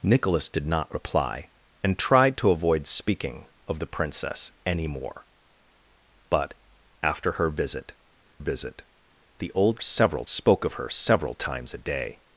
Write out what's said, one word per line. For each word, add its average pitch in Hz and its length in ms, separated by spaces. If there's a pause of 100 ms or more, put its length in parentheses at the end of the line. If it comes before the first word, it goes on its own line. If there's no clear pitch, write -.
Nicholas 95 460
did 76 160
not 80 280
reply 67 540 (360)
and 95 140
tried 131 400
to 101 140
avoid 80 360
speaking - 580 (220)
of 85 120
the 78 60
princess - 640 (140)
any 82 220
more. 67 380 (1040)
But 71 240 (500)
after 78 300
her 82 160
visit 73 440 (440)
visit - 460 (560)
the 92 160
old 107 260
several 82 460
spoke - 380
of - 100
her - 160
several 78 440
times 64 380
a - 60
day. 65 400 (200)